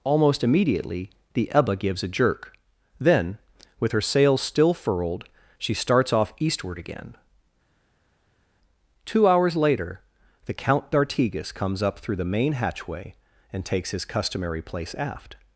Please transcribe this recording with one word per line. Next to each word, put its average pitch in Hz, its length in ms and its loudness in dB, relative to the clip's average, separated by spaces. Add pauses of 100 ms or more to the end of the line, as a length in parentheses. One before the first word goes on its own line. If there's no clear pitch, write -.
Almost 147 400 4
immediately 120 680 0 (220)
the 117 180 0
Ebba 120 240 4
gives 95 280 -4
a 98 40 -4
jerk, - 500 -2 (420)
then 107 380 2 (420)
with 113 140 0
her 107 100 2
sails 139 400 4
still 165 320 2
furled, 87 520 -4 (320)
she - 160 -4
starts 127 400 2
off 107 260 0
eastward 95 380 -4
again. - 380 -14 (1900)
Two 214 220 4
hours 180 280 4
later 117 460 0 (440)
the 107 80 -8
Count - 380 -2
d'Artigas 143 600 0
comes 98 300 -2
up 101 160 -2
through - 160 -4
the 90 100 -4
main 113 280 0
hatchway 92 640 -6 (380)
and 95 120 -6
takes - 260 -4
his 92 140 -6
customary 87 560 -4
place 85 340 -10
aft. - 420 -10 (180)